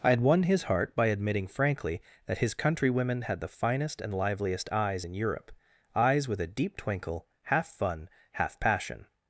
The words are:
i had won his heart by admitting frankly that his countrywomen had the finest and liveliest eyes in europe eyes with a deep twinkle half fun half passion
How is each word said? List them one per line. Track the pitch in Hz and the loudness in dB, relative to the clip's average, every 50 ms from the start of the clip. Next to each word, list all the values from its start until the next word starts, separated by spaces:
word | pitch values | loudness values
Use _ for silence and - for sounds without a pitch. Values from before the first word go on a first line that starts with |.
| - | 4
i | 127 | 4
had | 127 117 | 4 6
won | 120 131 160 180 185 | 6 4 6 6 4
his | 170 196 170 - | 4 2 0 2
heart | - 95 87 92 - _ | 0 0 0 0 0 _
by | - 117 | 2 2
admitting | 113 107 98 101 104 104 104 95 | 2 2 2 0 0 0 -2 -2
frankly | 92 - - 135 143 143 - - 82 82 - - - - _ _ | -4 -2 0 2 2 2 0 -2 -4 -4 -4 -8 -16 -20 _ _
that | - 98 - | -6 0 0
his | 123 113 - | 0 0 0
countrywomen | - - 151 160 - 139 131 123 127 123 123 123 123 120 | 0 0 0 2 2 2 2 2 2 0 0 -2 -4 -2
had | - 98 85 | -4 -4 -4
the | 87 | -4
finest | 87 - - - 117 127 135 147 151 - - | -10 -4 -2 0 0 0 0 -2 -4 -4 -6
and | - 107 98 | -6 -4 -2
liveliest | 92 95 101 104 98 101 95 92 90 - - | 0 0 0 0 0 -2 -2 -2 -4 -4 -4
eyes | - 107 107 101 98 92 90 | -2 0 0 0 -2 -4 -6
in | 85 90 | -8 -6
europe | 98 113 107 78 - - - - _ _ _ _ _ _ _ _ | -2 -2 -2 -2 -4 -8 -16 -20 _ _ _ _ _ _ _ _
eyes | 107 120 131 139 147 139 | 2 2 4 4 2 0
with | 127 104 92 | -2 -2 -4
a | 85 | -4
deep | 82 98 - 147 202 _ | -4 -2 -4 -4 -4 _
twinkle | - - 110 101 90 - 85 82 85 - _ _ _ _ | -6 -4 -4 -4 -4 -4 -6 -6 -6 -8 _ _ _ _
half | - 139 151 170 | 0 0 0 0
fun | - - - 104 92 85 80 82 - _ _ _ _ _ | -4 -4 -2 -2 -2 -2 -4 -10 -16 _ _ _ _ _
half | - 85 - - _ | -2 -2 -2 -2 _
passion | - 113 104 - - - 58 - - _ _ _ _ | 0 0 0 0 -2 -8 -10 -12 -14 _ _ _ _